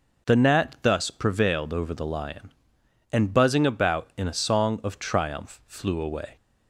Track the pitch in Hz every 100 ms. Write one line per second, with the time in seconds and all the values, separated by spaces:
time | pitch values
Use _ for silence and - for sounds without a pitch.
0 | _ _ - 120 135 147 - - 120 92
1 | - _ 110 92 101 80 76 85 82 82
2 | 78 78 73 - 92 _ _ _ _ _
3 | _ 117 101 104 127 143 147 107 95 80
4 | - - 90 - - 107 110 110 101 -
5 | - 101 78 71 - - _ - 101 82
6 | 78 76 - _ _ _